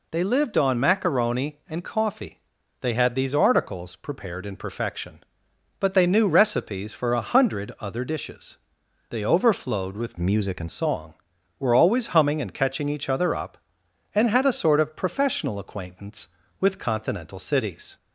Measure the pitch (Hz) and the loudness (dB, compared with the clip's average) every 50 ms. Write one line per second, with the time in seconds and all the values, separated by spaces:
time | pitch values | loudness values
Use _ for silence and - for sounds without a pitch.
0 | _ _ - 165 180 196 233 277 302 233 - 165 143 135 127 120 127 156 190 185 | _ _ -2 -2 0 2 2 0 0 2 2 2 2 4 2 2 2 2 2 2
1 | - 180 143 127 117 117 120 123 135 151 - _ _ - 156 170 175 - - 220 | 0 0 2 2 0 0 0 0 -2 -4 -6 _ _ -8 -8 -8 -6 -4 -2 -2
2 | 220 214 - - - - - _ _ _ _ _ _ _ _ _ - 123 113 117 | -2 -2 -4 -6 -12 -12 -12 _ _ _ _ _ _ _ _ _ -4 -2 2 2
3 | 123 123 120 131 135 131 127 143 180 233 247 180 - - 101 90 87 90 - _ | 2 2 2 0 -2 0 2 2 4 4 4 2 0 -2 -8 -8 -8 -10 -12 _
4 | - - 139 - - 90 87 92 92 101 98 - - 98 - - 117 101 - - | -8 -8 -8 -6 -6 -6 -6 -6 -6 -8 -8 -6 -8 -10 -4 -4 -4 -4 -4 -8
5 | - 85 80 80 _ _ _ _ _ _ _ _ _ _ _ _ - 190 190 196 | -12 -12 -14 -20 _ _ _ _ _ _ _ _ _ _ _ _ -4 2 2 2
6 | 180 175 185 220 220 190 151 175 214 - - 131 - - 101 95 98 107 - - | 4 4 4 4 4 4 6 4 4 4 2 -4 -2 -2 -6 -6 -6 -8 -6 -4
7 | - 117 120 120 110 - - 262 277 190 117 101 101 110 - - 110 101 90 120 | 0 0 0 0 -2 2 4 4 4 4 0 -4 -4 -6 -8 -8 -8 -6 -4 -4
8 | 127 127 160 147 - - - - - - - _ _ _ _ _ _ _ _ _ | -4 -4 -4 -6 -6 -10 -12 -14 -16 -18 -20 _ _ _ _ _ _ _ _ _
9 | _ _ - 113 104 107 147 190 220 240 196 - - 131 113 98 95 95 95 104 | _ _ -6 -2 2 2 2 4 4 2 2 2 -2 -2 -2 -2 -2 -4 -4 -6
10 | 120 113 - 87 87 92 101 107 101 95 90 - 82 82 - - 165 156 127 82 | -6 -6 -4 0 2 2 2 2 2 0 -2 -4 -6 -8 -4 -2 -2 -2 -2 -2
11 | 80 80 - _ _ _ _ _ _ _ _ _ 139 127 120 123 151 185 226 254 | -6 -14 -20 _ _ _ _ _ _ _ _ _ 2 4 6 6 6 6 4 0
12 | - - - 165 147 143 151 156 123 98 - - 139 131 - - 147 147 147 143 | -2 2 4 4 4 4 0 -2 -4 -6 -2 -2 -2 0 0 -4 -4 -4 -4 -4
13 | - - 135 139 180 170 107 76 80 - - _ _ _ _ _ _ _ _ _ | -4 -4 -2 -2 0 -2 -2 -4 -4 -8 -12 _ _ _ _ _ _ _ _ _
14 | _ _ _ 202 240 226 202 254 262 277 - - - 160 151 147 156 - - - | _ _ _ 2 2 4 2 2 2 2 0 2 2 4 4 4 2 0 -2 -4
15 | - 170 - - 285 269 - - - 127 104 101 101 - - 104 92 90 90 _ | -4 -4 0 0 0 0 0 -2 -4 -4 -4 -4 -8 -8 -8 -8 -8 -8 -10 _
16 | 104 101 - - - _ _ _ _ _ _ _ 185 196 190 - - 123 110 107 | -12 -10 -8 -10 -12 _ _ _ _ _ _ _ -2 -2 -2 -2 -2 -2 -2 0
17 | - - 113 90 82 - 101 92 - - 147 135 113 98 85 - - - - _ | -2 -4 -4 -4 -6 -10 -10 -10 -4 0 0 0 0 -2 -6 -8 -14 -14 -14 _
18 | _ _ | _ _